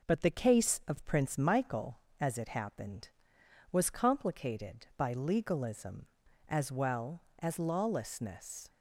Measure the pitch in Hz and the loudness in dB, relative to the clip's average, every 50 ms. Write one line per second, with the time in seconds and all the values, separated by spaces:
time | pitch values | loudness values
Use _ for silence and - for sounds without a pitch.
0 | _ - 165 - - 175 - - - 254 247 233 220 - - - - - 147 - | _ 2 0 4 4 0 0 4 6 8 8 8 6 4 0 -2 -2 -6 -6 -6
1 | - - - 151 135 - - - 139 165 202 254 254 - - 110 - 123 117 - | -2 2 2 2 2 2 0 2 2 4 4 4 2 0 -4 -4 -4 -6 -12 -16
2 | _ _ _ _ 151 139 110 117 113 - - 123 104 104 _ - 104 101 101 - | _ _ _ _ -2 -2 -2 -2 -6 -4 -4 -4 -4 -4 _ -10 -10 -10 -10 -12
3 | - - _ _ _ _ _ _ - _ - - - - - 180 175 - - - | -14 -16 _ _ _ _ _ _ -20 _ -20 -20 -14 0 2 2 2 2 0 2
4 | - 247 269 277 - 190 160 - - 127 113 104 110 95 113 113 - _ - - | 4 4 4 4 0 -4 -4 -2 -4 -4 -4 -4 -8 -10 -10 -14 -20 _ -4 -2
5 | 143 123 123 127 131 156 196 233 220 - 185 147 123 113 110 - - 98 92 - | -2 -2 0 -2 0 0 0 0 0 0 -2 -2 -2 -4 -6 -6 -10 -10 -10 -10
6 | - - _ _ _ _ _ _ _ - 156 151 139 - 135 127 135 131 127 117 | -14 -18 _ _ _ _ _ _ _ -2 0 0 0 0 -2 -2 0 0 0 -2
7 | 117 131 170 170 _ - _ - 170 165 160 - 170 165 165 180 208 233 202 131 | -4 -6 -10 -12 _ -20 _ -4 -4 -4 -2 0 -2 0 0 0 0 0 0 -2
8 | 107 - - - 120 101 85 - - - - - - - _ _ | -2 -4 -6 -6 -6 -6 -6 -10 -14 -14 -14 -14 -16 -18 _ _